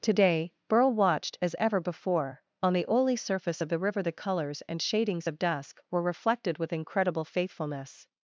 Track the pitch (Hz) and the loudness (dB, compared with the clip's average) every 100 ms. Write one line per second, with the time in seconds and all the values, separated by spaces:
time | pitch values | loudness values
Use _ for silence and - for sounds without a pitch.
0 | - 208 185 165 170 _ _ 220 269 220 | 2 4 4 4 -2 _ _ 4 4 4
1 | 190 160 - - 175 - 220 202 170 165 | 2 2 -2 -4 -4 0 0 0 -2 -4
2 | 190 175 139 135 _ _ 185 180 - 233 | -2 0 -2 -8 _ _ 0 2 2 2
3 | 262 240 - 190 - 165 156 170 196 208 | 2 0 -2 -2 -2 -4 -2 0 0 0
4 | 170 - 202 185 147 147 - 165 - 214 | -4 -4 -4 -2 -2 -6 -8 -6 -2 0
5 | 226 175 165 151 175 151 143 - _ 175 | 0 0 -4 -2 -2 -2 -6 -20 _ -2
6 | 175 170 220 240 - 160 160 160 160 202 | -2 0 -2 0 -2 -2 -2 -4 -2 0
7 | 185 165 156 185 185 - 151 143 135 - | 0 -2 -4 -4 -4 -4 -6 -6 -10 -18
8 | - _ | -20 _